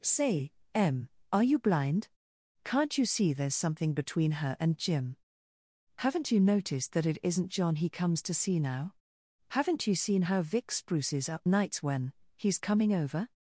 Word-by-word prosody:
'Say, 195 Hz, -, +2 dB, 0.2 s
Em, 140 Hz, -, +1 dB, 0.2 s
are 195 Hz, +3 st, +4 dB
you 290 Hz, +5 st, +4 dB
blind? 180 Hz, -3 st, +1 dB, 0.5 s
Can't 290 Hz, +3 st, 0 dB
you 265 Hz, -, +4 dB
see 200 Hz, -7 st, +2 dB
there's 140 Hz, 0 st, -2 dB
something 160 Hz, 0 st, 0 dB
between 155 Hz, +2 st, 0 dB
her 145 Hz, -3 st, -3 dB
and 165 Hz, -1 st, +1 dB
Jim? 140 Hz, -8 st, -2 dB, 0.8 s
Haven't 270 Hz, +2 st, -1 dB
you 220 Hz, -, +5 dB
noticed 190 Hz, -9 st, +2 dB
that 165 Hz, -1 st, +1 dB
it 160 Hz, -1 st, 0 dB
isn't 180 Hz, +1 st, 0 dB
John 175 Hz, -4 st, 0 dB
he 170 Hz, +3 st, 0 dB
comes 170 Hz, -1 st, -1 dB
to 180 Hz, -, -3 dB
see 175 Hz, +2 st, +1 dB
now? 140 Hz, +6 st, -4 dB, 0.5 s
Haven't 290 Hz, +3 st, 0 dB
you 210 Hz, -, +3 dB
seen 185 Hz, +2 st, +2 dB
how 185 Hz, +1 st, +1 dB
Vic 230 Hz, +10 st, -3 dB
spruces 145 Hz, -6 st, -1 dB
up 160 Hz, +2 st, -4 dB
nights 195 Hz, 0 st, +2 dB
when, 135 Hz, -3 st, -2 dB, 0.2 s
he's 195 Hz, -4 st, +1 dB
coming 210 Hz, 0 st, +2 dB
over?' 170 Hz, -, -2 dB
175 Hz, 170 wpm, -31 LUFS, 150-205 Hz, 0.8 s, you